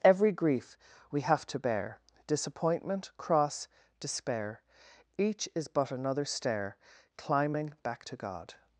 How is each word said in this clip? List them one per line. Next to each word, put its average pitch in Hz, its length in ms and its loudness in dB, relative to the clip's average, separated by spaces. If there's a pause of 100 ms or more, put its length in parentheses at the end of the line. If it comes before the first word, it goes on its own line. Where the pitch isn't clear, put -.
Every 190 280 8
grief 156 460 0 (340)
we 143 120 0
have 156 240 4
to 139 120 -6
bear 107 400 -2 (280)
Disappointment, 170 920 -2
cross, 147 500 2 (320)
despair 113 640 -6 (540)
Each 208 400 -2
is 156 100 -2
but 135 240 0
another 135 340 -2
stair 104 540 -4 (380)
Climbing 151 680 -2
back 117 240 -8
to - 140 -10
God. 90 380 -10 (240)